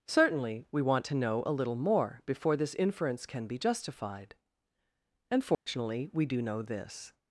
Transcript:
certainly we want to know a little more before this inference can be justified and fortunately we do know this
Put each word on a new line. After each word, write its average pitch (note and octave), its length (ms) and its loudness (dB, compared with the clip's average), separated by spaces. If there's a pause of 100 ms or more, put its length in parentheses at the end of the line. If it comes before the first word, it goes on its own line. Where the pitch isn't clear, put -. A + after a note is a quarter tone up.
certainly B2+ 640 2
we D3 100 2
want C3 240 4
to C#3+ 100 -2
know A#2+ 300 2
a - 60 0
little B2+ 240 0
more C#3+ 500 0
before D3+ 320 0
this C#3+ 180 -2
inference E3+ 500 0
can A#2+ 200 -6
be A#2+ 140 -6
justified G2+ 760 -4 (960)
and B3+ 140 2
fortunately A#2+ 680 -2
we D#3 140 2
do B2+ 160 -2
know A2 220 -2
this - 500 -10 (160)